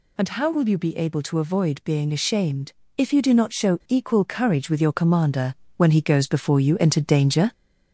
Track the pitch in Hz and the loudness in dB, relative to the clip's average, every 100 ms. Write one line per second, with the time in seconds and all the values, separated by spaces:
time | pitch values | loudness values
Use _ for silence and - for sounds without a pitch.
0 | _ - 196 220 302 311 220 190 165 160 | _ -6 -6 -2 -2 -2 -2 -2 -2 -4
1 | 165 151 143 160 156 185 175 139 - 151 | -4 -4 -4 -4 -2 -2 -2 -4 -4 -4
2 | 147 147 - 214 170 139 139 _ _ - | -2 -4 -2 -2 -2 -4 -10 _ _ -6
3 | 269 285 262 233 214 - 202 175 _ 254 | 0 0 2 2 2 -2 0 0 _ -4
4 | - 220 185 - 247 147 131 151 156 - | 0 0 0 -2 0 0 -2 0 0 2
5 | 165 170 156 135 127 - - - 170 156 | 2 2 2 0 -4 -8 -18 0 4 4
6 | 147 143 139 147 - 143 139 160 165 151 | 2 0 2 -2 0 2 2 2 2 0
7 | 147 143 139 156 214 _ _ _ _ | 2 2 4 2 0 _ _ _ _